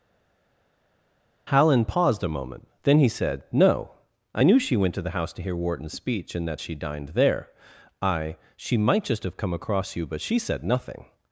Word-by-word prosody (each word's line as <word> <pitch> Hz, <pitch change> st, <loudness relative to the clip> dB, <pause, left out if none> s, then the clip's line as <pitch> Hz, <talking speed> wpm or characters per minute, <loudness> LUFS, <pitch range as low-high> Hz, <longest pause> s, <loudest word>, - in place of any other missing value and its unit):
Hallin 135 Hz, -4 st, +5 dB
paused 175 Hz, -, +1 dB
a 90 Hz, -, -1 dB
moment. 65 Hz, -5 st, -8 dB
Then 140 Hz, +2 st, +6 dB
he 140 Hz, -5 st, +6 dB
said: 70 Hz, -10 st, -3 dB
"No. -, -, +4 dB, 0.4 s
I 125 Hz, -, +3 dB
knew 195 Hz, -, +8 dB
she 250 Hz, -, +1 dB
went 95 Hz, -4 st, +1 dB
to 100 Hz, -, -3 dB
the 90 Hz, 0 st, -5 dB
House 85 Hz, -2 st, -3 dB
to -, -, -10 dB
hear 90 Hz, -2 st, -4 dB
Wharton's 85 Hz, -3 st, -4 dB
speech, 115 Hz, -8 st, -4 dB
and 85 Hz, -1 st, -4 dB
that 80 Hz, -1 st, -5 dB
she 80 Hz, -, -7 dB
dined 75 Hz, -2 st, -7 dB
there. -, -, +2 dB, 0.5 s
I 80 Hz, -5 st, -1 dB, 0.2 s
she 120 Hz, -, -2 dB
might 195 Hz, -, +3 dB
just 115 Hz, -, -3 dB
have 95 Hz, -, -5 dB
come 95 Hz, -5 st, -3 dB
across 95 Hz, +3 st, -3 dB
you 85 Hz, -2 st, -3 dB
but 75 Hz, -, -7 dB
she 235 Hz, +2 st, 0 dB
said 225 Hz, -, -3 dB
nothing." 125 Hz, +1 st, -3 dB
95 Hz, 190 wpm, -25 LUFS, 80-125 Hz, 0.5 s, knew